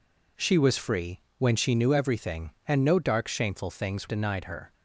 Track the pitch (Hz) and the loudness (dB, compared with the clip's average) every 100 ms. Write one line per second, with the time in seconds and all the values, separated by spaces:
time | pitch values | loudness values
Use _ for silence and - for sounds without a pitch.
0 | _ _ _ _ - 180 135 - - 98 | _ _ _ _ 2 4 4 2 -2 -4
1 | 87 90 _ _ 127 113 - 117 123 147 | -4 -12 _ _ 2 2 2 2 4 2
2 | 135 113 - 82 82 _ - 139 139 180 | 0 -2 -4 -8 -10 _ -2 2 4 2
3 | 139 113 - - 110 92 92 - 98 98 | 2 -2 -2 -4 -4 -2 -8 -6 -6 -6
4 | - 107 104 98 87 82 - _ | -6 -4 -2 -4 -8 -12 -14 _